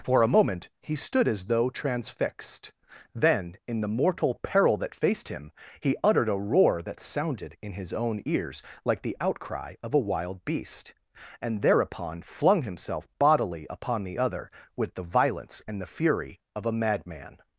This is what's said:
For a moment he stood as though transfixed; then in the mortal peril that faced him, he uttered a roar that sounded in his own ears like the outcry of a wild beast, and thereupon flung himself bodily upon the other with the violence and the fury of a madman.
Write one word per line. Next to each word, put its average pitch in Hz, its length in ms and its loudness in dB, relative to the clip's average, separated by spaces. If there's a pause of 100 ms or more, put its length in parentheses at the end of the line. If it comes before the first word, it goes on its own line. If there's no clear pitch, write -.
For 127 200 6
a 123 140 6
moment 110 340 4 (100)
he 151 160 -4
stood 240 320 0
as 98 200 -2
though 117 220 2
transfixed; - 1000 -6 (420)
then 113 440 2 (100)
in 113 140 -2
the 104 60 0
mortal 135 480 0
peril 151 420 4
that 90 180 -6
faced 208 320 0
him, 76 240 -8 (300)
he 135 200 2
uttered 143 280 4
a 98 100 0
roar 104 420 4
that - 200 -8
sounded 135 600 -4
in 101 120 -8
his 92 180 -6
own 110 320 -2
ears 95 380 -2 (240)
like 117 160 2
the - 180 -4
outcry 82 640 -4
of 117 100 -4
a 139 100 4
wild 92 420 -4
beast, - 480 -6 (480)
and 113 200 -2
thereupon 92 600 0
flung 170 400 2
himself 90 560 -6
bodily 110 520 2
upon 110 340 -4
the 92 140 -6
other 92 320 -2 (240)
with 110 200 -2
the 92 100 -6
violence 87 640 0
and 101 140 -6
the - 100 -10
fury 92 480 0 (160)
of 104 100 -6
a 113 60 2
madman. 101 720 -4 (160)